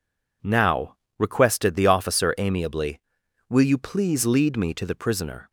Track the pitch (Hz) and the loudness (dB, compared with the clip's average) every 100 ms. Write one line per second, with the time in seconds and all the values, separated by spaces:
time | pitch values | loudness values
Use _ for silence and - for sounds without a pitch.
0 | _ _ _ _ 98 113 101 69 69 _ | _ _ _ _ -2 2 2 0 -6 _
1 | _ _ 107 - 123 - 104 85 98 92 | _ _ -4 2 2 4 -2 2 4 4
2 | 92 - 87 - 98 92 82 76 76 76 | 2 -2 -2 -2 -2 -2 -4 -4 -6 -8
3 | _ _ _ _ _ 127 135 135 - 190 | _ _ _ _ _ 2 2 0 -2 -4
4 | 190 143 117 131 151 123 85 82 87 90 | -2 0 2 2 2 0 -4 -4 -8 -4
5 | - 101 80 62 - | -4 -4 -6 -10 -16